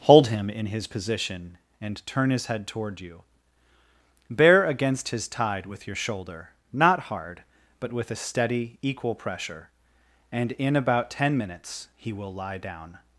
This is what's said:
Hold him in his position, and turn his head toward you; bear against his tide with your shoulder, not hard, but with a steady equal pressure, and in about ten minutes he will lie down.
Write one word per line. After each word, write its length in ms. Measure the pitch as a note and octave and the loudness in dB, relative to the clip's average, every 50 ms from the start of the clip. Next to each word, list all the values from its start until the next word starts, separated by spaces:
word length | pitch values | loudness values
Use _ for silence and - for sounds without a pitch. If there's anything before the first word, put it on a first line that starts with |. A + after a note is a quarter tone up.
| - | 10
Hold 240 | - D3 D#3 C#3+ A2 | 12 10 10 10 8
him 200 | A2+ G#2 G2 G#2 | 0 -2 -2 -4
in 160 | G#2 A2 G#2+ | -4 -4 -4
his 220 | G2+ G#2 A2 G#2 | -2 -4 -4 -6
position, 720 | - - A2 F#2 A2 A2+ G2 - - F#2+ F2 F2 F2 F2 - _ _ _ _ | -4 -6 -6 -2 -2 -2 -2 -2 -6 -6 -10 -10 -14 -18 -20 _ _ _ _
and 240 | A2 G#2+ G#2 - _ | -8 -8 -8 -8 _
turn 240 | - - C3+ C3 C3 | -4 -2 0 2 2
his 160 | C3 A#2+ - | 2 0 -2
head 180 | - A#2 G#2+ G2+ | -4 -6 -6 -6
toward 360 | - - A2+ A2 G#2 G2 F2 | -8 -8 -6 -6 -6 -8 -10
you; 200 | F#2+ E2+ E2 E2+ - _ _ _ _ _ _ _ _ _ _ _ _ _ _ _ _ _ _ _ _ _ | -14 -14 -16 -18 -20 _ _ _ _ _ _ _ _ _ _ _ _ _ _ _ _ _ _ _ _ _
bear 340 | A#2+ C#3 D3+ E3+ F3+ G3 F#3+ | 2 6 8 8 8 8 6
against 440 | E3 C#3 A#2+ C#3 C3+ C3 B2+ - - | 2 0 0 0 0 0 -2 -4 -6
his 180 | - A2+ G2+ | -6 -6 -6
tide 400 | - - - A#2 G#2+ G2+ F#2+ F#2 | -8 -4 -2 -2 -2 -2 -4 -6
with 180 | G2 G2+ - - | -10 -14 -12 -10
your 100 | - G2 | -10 -8
shoulder, 540 | - - - G#2+ F#2+ F#2 F2+ F2 E2 F2 - _ _ _ _ - | -6 -4 -4 -6 -6 -8 -10 -12 -14 -16 -18 _ _ _ _ 0
not 280 | C3+ D#3 F3 F#3 D#3+ | 4 4 4 4 2
hard, 420 | - - G#2+ F#2 D#2+ E2+ F2 - - _ _ _ _ _ _ _ | -2 -8 -8 -8 -8 -10 -14 -16 -20 _ _ _ _ _ _ _
but 140 | - A#2 A#2 | -8 -4 -4
with 160 | A#2+ A2+ - | -4 -4 -4
a 60 | A2+ | -6
steady 640 | - - - - B2+ A#2 A#2 B2 A#2+ A#2 A2+ - _ | -6 -6 -4 0 0 0 2 0 -2 -4 -6 -10 _
equal 320 | - C3+ C3+ - - A#2+ G#2+ | -4 -4 -4 -2 -4 -4 -4
pressure, 580 | - - A2 F#2 F2 - - E2 D#2+ - - _ _ _ _ _ _ _ _ _ _ _ _ | -4 -6 -8 -6 -6 -10 -10 -10 -14 -16 -20 _ _ _ _ _ _ _ _ _ _ _ _
and 220 | - A#2+ A#2+ A2+ - | -4 -2 -2 -2 -2
in 240 | - C3+ C#3 C#3+ | -2 0 2 2
about 320 | C#3+ C3 C3 A#2+ A#2+ A#2+ - | 2 2 2 2 2 0 -4
ten 260 | - - C#3+ D3 D3 | -2 0 0 2 2
minutes 540 | B2+ G#2+ F#2 F2 E2+ - - - - - _ _ | 0 -2 -4 -8 -12 -12 -14 -14 -14 -14 _ _
he 160 | _ - A2+ G#2 | _ -8 -8 -8
will 200 | G2+ G2+ G2 F#2+ | -6 -8 -10 -8
lie 240 | F#2+ F#2+ F#2+ F#2+ | -8 -8 -8 -8
down. 420 | F#2+ F2+ G2 F2+ E2 D#2+ E2 F2+ - _ _ _ | -8 -10 -10 -10 -10 -14 -16 -18 -20 _ _ _